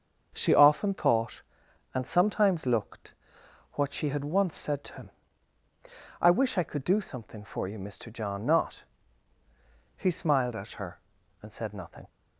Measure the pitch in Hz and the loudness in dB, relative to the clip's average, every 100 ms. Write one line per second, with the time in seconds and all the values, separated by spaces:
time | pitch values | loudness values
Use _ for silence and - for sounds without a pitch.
0 | _ _ _ - - 143 147 - 202 190 | _ _ _ -4 4 8 8 6 -4 0
1 | 143 113 113 - _ _ _ _ _ 131 | 2 2 0 -10 _ _ _ _ _ -4
2 | 127 175 202 - 202 175 127 117 - - | 0 2 2 2 2 2 2 0 0 -18
3 | - _ _ - - - _ - 143 - | -20 _ _ -20 -20 -20 _ -4 -2 0
4 | 151 143 143 185 185 - - 143 - - | -2 -2 0 0 2 0 0 -2 -4 -10
5 | - _ _ _ _ _ _ _ - - | -14 _ _ _ _ _ _ _ -20 -20
6 | - - - 180 262 - 165 147 - 208 | -20 0 2 4 2 0 -2 -4 0 0
7 | - 127 - 107 104 - 98 104 98 - | 0 -8 -10 -14 -8 -4 -4 -4 -6 -6
8 | 117 113 107 98 117 135 - - - _ | -8 -4 -4 -2 2 2 0 -12 -18 _
9 | _ _ _ _ _ _ _ _ _ _ | _ _ _ _ _ _ _ _ _ _
10 | 185 - 160 139 123 110 101 - 92 - | 0 0 2 0 0 -4 -8 -8 -8 -8
11 | _ _ _ _ 110 - 110 104 87 - | _ _ _ _ -10 -6 -6 -6 -10 -12
12 | - _ _ | -18 _ _